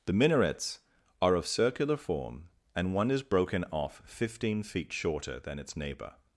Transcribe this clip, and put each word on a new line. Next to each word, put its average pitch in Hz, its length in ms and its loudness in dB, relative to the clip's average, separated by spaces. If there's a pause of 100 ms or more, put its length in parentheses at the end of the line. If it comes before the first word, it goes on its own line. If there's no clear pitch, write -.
The 90 60 2
minarets 113 640 2 (420)
are 92 140 6
of 87 100 0
circular 143 520 0
form, 71 520 -6 (280)
and 92 180 0
one 104 160 2
is 135 140 0
broken 92 480 2
off 73 340 -4
fifteen 113 560 -2
feet - 300 -6
shorter 73 480 -4
than 71 180 -8
its - 180 -10
neighbor. 71 380 -8 (220)